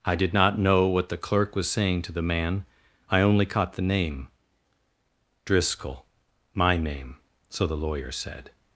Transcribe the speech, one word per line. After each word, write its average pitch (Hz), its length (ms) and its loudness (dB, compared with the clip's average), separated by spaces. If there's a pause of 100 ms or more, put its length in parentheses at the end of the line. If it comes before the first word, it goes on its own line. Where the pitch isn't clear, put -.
I 90 120 0
did 87 180 0
not 101 240 4
know 95 300 4
what 92 220 0
the 90 80 -6
clerk 101 380 -2
was 92 140 -4
saying 92 340 0
to - 80 -12
the 85 100 -4
man, 85 440 -2 (440)
I 95 120 4
only 101 240 4
caught 95 280 -2
the - 80 -6
name 85 480 -2 (1160)
"Driscoll," 85 600 -2 (480)
my 90 240 4
name, 71 400 -6 (320)
so - 180 -2
the 78 100 -4
lawyer 73 340 -6
said. - 400 -12 (240)